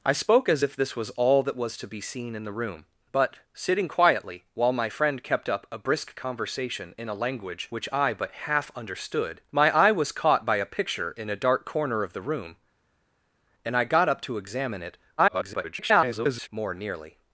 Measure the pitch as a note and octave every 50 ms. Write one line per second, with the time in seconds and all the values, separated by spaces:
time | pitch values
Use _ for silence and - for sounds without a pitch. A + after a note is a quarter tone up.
0 | _ C3+ C#3+ - - - A3 C4 C4 - E3 C#3 C#3+ C3+ - - C3+ B2 - B2
1 | A2 G#2 - - B2 B2+ C#3 C#3 C3 C3+ A#2+ B2 A#2+ A2+ - - - G2+ A2 G#2
2 | - - - B2+ A#2+ A#2+ A2+ G#2+ G#2+ G#2+ G2+ A2 A#2+ G#2+ F2 D#2 D#2 _ _ _
3 | _ _ - C#3 C3 - - - _ _ _ - - - F#3 G3 F#3+ D3+ - -
4 | F3 E3+ C3+ G#2+ - F#2+ F2+ F2+ _ _ _ A2+ A#2+ B2 C3 B2 A2+ A2 - -
5 | D3+ D3 C#3 B2 - - C#3 A#2+ - - G2+ G2+ - _ - G#2+ _ B2+ D3 -
6 | - - - - - C3 B2 A2+ A2 - - - C3 B2 - - F#2 F2 F2+ -
7 | A#2 A2+ G#2 G2 A#2 B2+ C3+ A#2 G2+ F#2 F2 - - - A#2+ A2+ - - C3 C#3
8 | C#3+ C3 A2 - G2 - - - - D3+ D3+ D3 C#3+ - - B2+ A2+ G2+ F#2 -
9 | - - - D#3 A2 D#2+ E2 - _ _ - C#3+ D3 C#3 A2 D#3 F3+ G#3+ A3 F3+
10 | D3 - - - - D#3+ C#3 - A2 A#2 G#2+ G2+ G2+ - - - F#3+ - - -
11 | F2 E2+ - - A2 G#2+ G#2 F#2+ - B2+ C3 - - - - D3+ D3+ C3+ A#2 G#2+
12 | G2+ F2+ - G2 F#2 C3 D#3 B2+ F#2 E2 E2 _ _ _ _ _ _ _ _ _
13 | _ _ _ _ _ _ _ _ _ _ _ _ _ A#2 B2 B2 A#2+ A#2 D#3 D#3+
14 | - C#3 C#3 - - - A#2+ G#2+ F#2+ G2+ G#2+ B2+ C3+ B2 G#2+ F#2 E2+ F2 - _
15 | _ _ _ - E3 - - F#3 - - - - F2 E2 - - - - G#3+ F#3+
16 | - B2 A2+ G#2+ A#2 C#3+ B2+ A#2 - - - A2 G#2+ F#2+ F2 F2+ G2+ G#2 F#2 D#2+
17 | D#2 D#2+ _ _ _ _